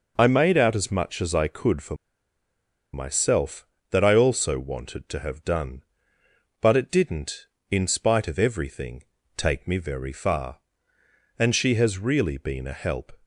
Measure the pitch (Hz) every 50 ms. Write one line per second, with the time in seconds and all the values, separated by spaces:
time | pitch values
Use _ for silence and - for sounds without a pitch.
0 | _ _ _ - 117 123 127 135 151 180 185 156 123 113 107 104 92 - 101 95
1 | 82 - - - 92 85 85 80 78 78 _ - - 123 90 73 - - - -
2 | _ _ _ _ _ _ _ _ _ _ _ _ _ _ _ _ _ _ - 67
3 | 65 67 - - - - 123 92 71 69 - - _ _ _ _ _ _ - 95
4 | 98 104 104 110 123 131 120 - - - 71 65 65 69 67 62 - - - 78
5 | 71 _ - 73 67 76 67 71 _ - 85 82 73 64 64 64 _ _ _ _
6 | _ _ _ _ _ _ _ _ _ _ _ _ - 113 117 131 120 _ - 185
7 | 180 - 85 76 69 - - - - _ _ _ _ _ 98 98 92 87 - -
8 | - 113 113 110 - - 73 92 104 127 110 87 71 65 - - 67 60 62 64
9 | _ _ _ _ _ _ _ - - 82 71 69 _ 87 90 95 80 73 67 65
10 | 65 67 67 - - 95 82 73 64 64 - _ _ _ _ _ _ _ _ _
11 | _ _ _ _ _ _ _ - 117 120 113 - - 131 120 107 120 110 95 92
12 | 101 123 147 147 107 80 69 65 _ 76 67 65 64 67 67 - - 90 71 62
13 | - - - _ _